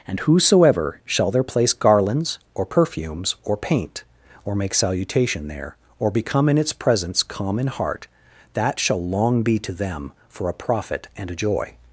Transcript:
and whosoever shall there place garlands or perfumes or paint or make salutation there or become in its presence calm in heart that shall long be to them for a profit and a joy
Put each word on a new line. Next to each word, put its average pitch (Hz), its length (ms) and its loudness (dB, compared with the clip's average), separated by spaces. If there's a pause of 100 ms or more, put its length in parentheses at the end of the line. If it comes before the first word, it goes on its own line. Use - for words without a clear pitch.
and 95 140 -6
whosoever 151 840 4
shall 98 260 0
there 127 120 2
place 120 300 0
garlands 107 680 4 (140)
or 98 120 -2
perfumes 80 800 -2
or 104 140 -2
paint - 460 -4 (420)
or 101 100 -4
make 98 180 -2
salutation 92 720 -2
there 73 300 -10 (220)
or 107 120 0
become 139 380 0
in 147 80 2
its 151 160 -2
presence 92 500 0
calm 101 360 -4
in 135 80 -2
heart - 400 -6 (460)
that 113 260 -2
shall 98 220 0
long 110 420 2
be 113 160 2
to 101 120 -6
them 85 420 -6 (160)
for 92 200 -6
a 85 60 -4
profit - 640 -4
and 92 140 -10
a 90 40 -6
joy 95 400 -4 (180)